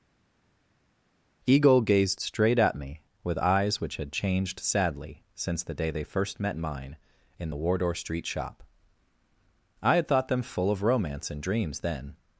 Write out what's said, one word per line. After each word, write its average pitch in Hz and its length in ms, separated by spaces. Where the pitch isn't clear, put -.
Eagle 135 360
gazed 98 400
straight 113 360
at 110 200
me, 71 240
with 85 140
eyes 98 420
which 78 160
had 76 160
changed 95 480
sadly 78 640
since - 300
the 78 100
day 80 160
they 76 140
first - 340
met 101 180
mine 71 380
in 82 140
the 78 80
Wardour 87 380
Street 85 320
shop. 67 360
I 131 140
had 175 140
thought 131 200
them 127 140
full 95 280
of 98 120
romance 98 480
and 73 120
dreams 92 380
then. 73 360